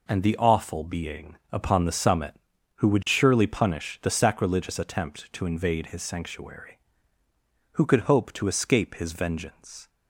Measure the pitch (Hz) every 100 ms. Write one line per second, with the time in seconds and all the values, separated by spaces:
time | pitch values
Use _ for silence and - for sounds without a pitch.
0 | - 98 104 107 117 110 - 80 82 87
1 | 78 76 78 - _ - - 95 87 -
2 | - 85 73 _ _ _ _ _ 110 104
3 | - - 135 123 104 - 110 76 - -
4 | - - 113 - 92 90 - - 87 -
5 | 87 - - - 90 82 90 80 80 87
6 | - 87 85 - - 71 - - _ _
7 | _ _ _ _ _ _ _ - 151 127
8 | - 139 - - 101 - - 123 87 -
9 | 85 82 87 80 90 _ - - - _